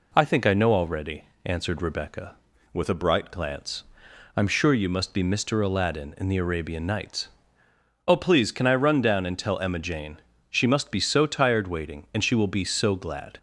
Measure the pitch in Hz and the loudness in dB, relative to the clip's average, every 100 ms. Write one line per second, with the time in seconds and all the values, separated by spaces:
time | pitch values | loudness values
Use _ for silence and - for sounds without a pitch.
0 | _ - 151 151 107 98 113 101 82 80 | _ 2 2 2 4 4 4 4 0 -4
1 | 78 76 - _ - 87 - 82 85 78 | -6 -12 -14 _ -6 -4 -4 -2 -2 -4
2 | 73 - - - _ _ _ 87 80 87 | -8 -10 -14 -18 _ _ _ -4 -2 0
3 | 85 92 - 95 76 71 - - - - | 2 0 -2 -8 -6 -8 -10 -12 -14 -20
4 | - - - - 101 - 156 131 95 92 | -20 -20 -6 0 0 2 2 2 0 -2
5 | 95 101 90 104 - 110 98 95 90 76 | -2 -2 0 0 -2 -2 0 0 -2 -4
6 | 71 - 95 95 87 85 82 80 85 104 | -10 -6 -2 0 0 -2 -4 -6 -4 -4
7 | - - - _ _ _ _ _ _ _ | -6 -10 -10 _ _ _ _ _ _ _
8 | - - 170 165 104 - 127 127 147 151 | 0 2 4 4 4 0 2 4 2 4
9 | 117 98 92 90 110 92 92 87 85 80 | 2 2 0 -4 -2 -2 -2 -4 -6 -8
10 | 76 76 _ _ _ - 120 139 - 98 | -8 -14 _ _ _ 0 2 2 0 -4
11 | - 143 151 - 131 113 92 82 76 73 | 0 2 0 2 2 2 0 -6 -6 -12
12 | - 110 - 120 101 98 87 - 107 95 | -6 -2 2 2 2 0 -2 0 0 0
13 | 87 71 - - | -4 -8 -10 -18